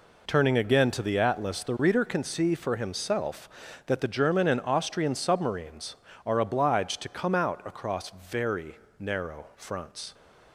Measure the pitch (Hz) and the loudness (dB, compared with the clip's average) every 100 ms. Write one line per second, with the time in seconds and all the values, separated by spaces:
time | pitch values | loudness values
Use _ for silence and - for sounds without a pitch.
0 | - - - 147 135 123 104 131 127 120 | -20 -20 0 4 6 4 6 6 6 2
1 | 104 98 117 110 101 92 - 120 156 226 | 0 4 4 2 -4 -4 -4 2 4 4
2 | - 170 131 - 165 165 - 113 104 90 | 0 -4 -4 -2 0 0 -2 -2 -2 -6
3 | - 208 73 - - - - - - 131 | -2 -2 -2 -8 -18 -20 -18 -18 -4 -2
4 | 123 107 143 185 180 123 123 139 - - | 0 2 2 4 2 2 2 0 0 -2
5 | 151 127 - 180 147 95 78 76 - - | -2 0 0 0 0 -4 -8 -14 -16 -16
6 | - - 110 113 104 123 143 113 95 - | -20 -10 0 0 2 2 4 2 0 -6
7 | - - 180 180 151 85 101 - 110 92 | -8 -4 0 2 0 -4 -10 -8 -4 -4
8 | - 92 90 120 117 98 78 - - _ | -6 -18 -6 -2 0 -2 -6 -16 -20 _
9 | 101 98 87 76 - - - 98 78 - | -4 -2 -4 -10 -16 -18 -8 -8 -8 -14
10 | - - - - - | -16 -18 -20 -20 -20